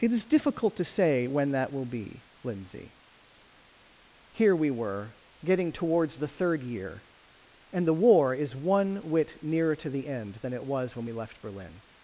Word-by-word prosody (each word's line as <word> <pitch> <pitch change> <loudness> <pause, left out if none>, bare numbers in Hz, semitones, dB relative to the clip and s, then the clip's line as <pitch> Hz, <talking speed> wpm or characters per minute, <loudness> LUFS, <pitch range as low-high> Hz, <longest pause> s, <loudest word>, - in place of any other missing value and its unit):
"It 235 0 +4
is 235 -3 +1
difficult 280 - +2
to 180 - 0
say 150 -10 +2
when 140 +1 +1
that 130 0 0
will 135 -2 -4
be, 120 -5 -9 0.2
Lindsay. 95 -7 -10 1.4
Here 210 -4 +5
we 155 -3 +2
were, 105 -3 -5 0.3
getting 185 -2 +2
towards 165 -1 0
the 150 +2 -3
third 165 -3 -1
year, 115 -6 -8 0.7
and 175 -2 -1
the 160 - +5
war 160 - +7
is 140 -1 -4
one 195 +6 +2
whit 160 -4 -1
nearer 160 0 +1
to 155 0 -7
the 135 +1 -5
end 115 -6 -7
than 130 -1 -5
it 125 - -7
was 130 -3 -3
when 120 -1 -7
we 115 - -7
left 115 -1 -10
Berlin. 95 -6 -13
145 Hz, 175 wpm, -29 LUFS, 120-170 Hz, 1.4 s, war